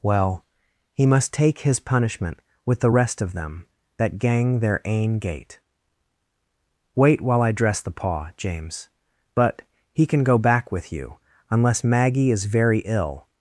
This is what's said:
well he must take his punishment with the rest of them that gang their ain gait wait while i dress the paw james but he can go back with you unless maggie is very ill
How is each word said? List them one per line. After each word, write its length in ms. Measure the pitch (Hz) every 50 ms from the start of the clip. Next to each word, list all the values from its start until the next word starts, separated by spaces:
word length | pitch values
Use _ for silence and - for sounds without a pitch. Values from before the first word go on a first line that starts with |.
well 440 | - 104 101 101 95 95 92 90 _ _ _ _ _ _ _ _ _ _ _
he 120 | - 139
must 280 | 135 131 135 131 - -
take 260 | - 151 156 151 -
his 200 | - 147 127 -
punishment 600 | _ - 127 123 117 107 - - 95 82 - _ _ _ _ _ _
with 160 | - 123 -
the 100 | - 117
rest 320 | 117 123 123 110 - -
of 120 | 107 90 92
them 340 | 87 80 78 78 90 - _ _ _ _ _ _
that 220 | - 113 107 110 101
gang 400 | 123 120 120 120 120 123 127 120
their 220 | 113 107 101 - _
ain 340 | 95 110 110 110 110 113 107
gait 400 | 101 92 80 69 - _ - _ _ _ _ _ _ _ _ _ _ _ _ _ _ _ _ _ _ _ _ _ _ _ _ _ _ _ _
wait 260 | 127 135 147 156 -
while 200 | - 127 120 120
i 100 | 120 117
dress 300 | 110 - 113 107 101 -
the 100 | - 98
paw 400 | 85 - - 95 85 76 76 82 -
james 520 | - - 98 87 80 78 80 - - - _ _ _ _ _ _ _ _ _ _
but 260 | 123 120 117 - - - _ _ _ _ _ _
he 140 | - 156
can 160 | - - 143 135
go 160 | 131 123 117
back 320 | 110 120 120 120 - -
with 200 | 101 87 - - 87
you 260 | 76 65 58 - _ _ _ _ _ _ _
unless 340 | 110 113 120 120 113 - -
maggie 480 | 120 120 120 123 131 127 135 135 131
is 140 | 117 98 101
very 340 | 101 107 113 113 117 110 110
ill 480 | - 101 113 104 85 73 69 65 - _ _ _